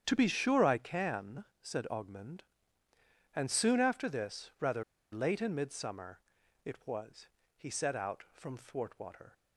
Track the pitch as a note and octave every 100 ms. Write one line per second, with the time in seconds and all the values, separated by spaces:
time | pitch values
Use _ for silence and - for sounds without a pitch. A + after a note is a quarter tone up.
0 | - B3 A3 - B3 C4+ D#3+ A#2+ - F3
1 | F#3+ G#2+ G2 C3 - _ - D3 A2 A2
2 | G2 G2 G#2+ F3 _ _ _ _ _ _
3 | _ _ _ - C3+ - A3 B3 B3+ B3
4 | B3 C3+ G#2 - - _ C#3 A#2+ A2 _
5 | _ A2 C#3 G3 A3+ D3+ C#3+ - A2+ G2
6 | F2+ F2+ _ _ _ _ - - - A2
7 | A2 - - _ _ _ - - D3 B2+
8 | G2 - - - C#3+ B2+ - C3+ A2 -
9 | F#2 - F#2+ _ _